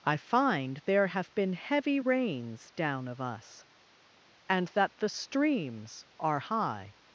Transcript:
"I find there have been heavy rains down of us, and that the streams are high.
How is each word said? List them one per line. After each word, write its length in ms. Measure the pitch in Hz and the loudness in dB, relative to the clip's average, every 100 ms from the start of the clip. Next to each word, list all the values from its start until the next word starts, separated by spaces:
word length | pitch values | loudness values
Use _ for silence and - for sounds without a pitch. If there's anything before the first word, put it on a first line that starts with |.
"I 140 | - 151 | 0 -2
find 640 | - 240 277 160 131 135 | 2 4 4 2 -2 -4
there 220 | - 196 190 | 2 4 4
have 260 | 185 180 | 0 -2
been 180 | - 190 | 0 0
heavy 460 | 180 - 285 285 277 | -2 0 0 2 0
rains 720 | 254 254 247 131 117 113 - | 2 2 0 -2 -6 -10 -10
down 380 | - 156 135 127 | -4 -2 -2 -6
of 120 | 123 | -6
us, 440 | 127 107 - - - - - - - - - - - | -6 -6 -12 -20 -20 -20 -20 -20 -20 -20 -20 -20 -2
and 200 | 190 175 | -2 0
that 280 | 208 196 - | 2 0 0
the 100 | 214 | -4
streams 960 | - - 269 302 262 139 113 110 - - - | -4 -4 0 2 0 -2 -8 -12 -16 -20 -4
are 180 | 160 147 | 0 0
high. 600 | - 220 170 107 95 - - | 0 -2 0 -4 -10 -18 -20